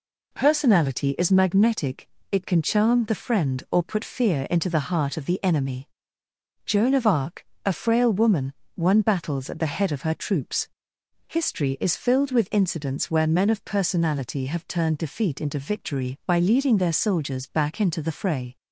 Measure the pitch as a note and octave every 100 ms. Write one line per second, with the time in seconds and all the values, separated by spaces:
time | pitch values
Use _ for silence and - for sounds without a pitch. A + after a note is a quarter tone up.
0 | _ _ _ - C#4 D#4 C4 F#3 C#3 -
1 | C#3 C#3 F3 F#3+ F#3 F#3+ A3+ A3 C3+ -
2 | - - _ G3 - E3+ - G#3+ A3 A#3+
3 | G#3+ A3 - A3 C#3 B2+ - F3+ - G#3+
4 | - - A#3 C#3+ C3+ F3 F3 D#3+ C3 F3
5 | C#3+ - C#3 F3+ F#3 D#3 C3+ B2+ - _
6 | _ _ _ _ _ _ - G3+ B3 C4+
7 | A3 D3+ C#3 - _ - - F3 - A#3
8 | B3 G3 A3+ E3+ C3 - - - E3+ G#3+
9 | G#3+ F#3 - C#3 C#3 D#3+ D#3 - G3 C#3+
10 | D#3+ D#3+ - F3 - - - _ _ _
11 | _ _ _ E4 - - C#3 C3+ F#3 -
12 | - C4 C#4 B3 G3 G#3 F#3 D#3+ C#3 C3+
13 | - D#3+ D#3 E3 G3+ A3 - G3+ F3+ E3+
14 | E3 C#3+ B2+ C#3+ C3 E3 - F3 D#3+ D#3
15 | D#3 - G#3 C#3 D3 C#3+ C#3+ G#3 - C#3
16 | B2+ C3+ - F3 F3 B3 C#4+ G#3 F3+ E3
17 | A3 F3+ C#3+ C3 - D#3+ D3+ - G3+ D#3+
18 | D3+ - G3 C#3 B2 - _